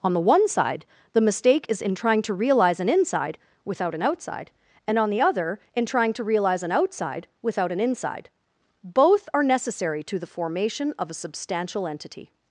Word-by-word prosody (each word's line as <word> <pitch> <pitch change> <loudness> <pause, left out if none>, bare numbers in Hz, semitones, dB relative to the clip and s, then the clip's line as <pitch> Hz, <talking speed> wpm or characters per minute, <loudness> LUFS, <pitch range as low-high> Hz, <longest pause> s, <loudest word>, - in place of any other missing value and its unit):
On 185 -1 +2
the 175 - +2
one 365 - +6
side 410 - -1 0.3
the 225 - +5
mistake 250 +7 +4
is 225 -3 -2
in 200 - -1
trying 220 +3 +2
to 215 -1 -3
realize 205 -4 +3
an 185 +4 0
inside 370 +2 +1 0.3
without 180 -4 -4
an 160 - -6
outside, 310 +7 -3 0.4
and 215 +1 +1
on 220 -1 +3
the 205 +4 -1
other 200 - +1 0.2
in 240 -1 +1
trying 230 -2 +1
to 240 - -6
realize 200 -5 +1
an 175 - -4
outside 370 - -2
without 200 -6 -1
an 175 - -3
inside; 240 +2 -3 0.5
both 305 - +4
are 290 +1 +3
necessary 230 - -1
to 190 - -5
the 175 - -9
formation 190 - -3
of 180 -2 -5
a - - -9
substantial 175 +4 -6
entity. 150 -2 -11
215 Hz, 185 wpm, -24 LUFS, 180-255 Hz, 0.5 s, one